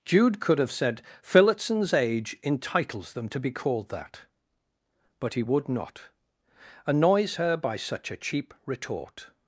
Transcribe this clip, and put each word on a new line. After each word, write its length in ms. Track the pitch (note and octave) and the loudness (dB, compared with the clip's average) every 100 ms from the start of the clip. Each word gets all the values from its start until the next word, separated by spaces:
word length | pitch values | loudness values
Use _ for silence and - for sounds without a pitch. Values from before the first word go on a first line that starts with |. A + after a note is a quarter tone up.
Jude 340 | - F#3 A#3+ G#3 | 4 4 4 2
could 200 | - D3 | 0 2
have 120 | B2+ | 2
said 300 | - C3 A2+ - - | 0 -2 -2 -14 -20
"Phillotson's 720 | - F#3 G3+ G#3+ - A3 G3 | 6 8 8 4 -2 0 2
age 440 | D#3 A#2+ A2+ A2 - | 2 2 0 -4 -8
entitles 680 | C#3+ C#3 - F3+ D#3 G#2+ F2 | -4 -4 -2 -2 -2 -8 -10
them 160 | - A2+ | -8 -6
to 100 | C#3 | -4
be 120 | C3 | -6
called 380 | B2 C#3+ A#2+ G#2 | -4 -4 -4 -4
that!" 320 | F2+ - - - _ _ _ _ _ _ _ _ _ | -10 -12 -18 -20 _ _ _ _ _ _ _ _ _
But 160 | A#2+ | -6
he 80 | B2 | -4
would 260 | A#2 C#3+ C#3+ | 0 0 0
not 340 | B2 D#2+ - - _ _ _ _ _ - - - | -4 -6 -14 -20 _ _ _ _ _ -20 -8 -2
annoys 460 | D3 E3+ G3+ G#3 | 4 4 4 0
her 200 | - E3+ | -2 -2
by 220 | E3 C3 G#2+ | -2 -2 -4
such 320 | - - - | -6 -8 -8
a 80 | F#2+ | -10
cheap 360 | - C#3+ - - | -6 -6 -6 -16
retort. 640 | - B2+ - F#2 C2+ - - _ | -10 -8 -6 -8 -8 -16 -20 _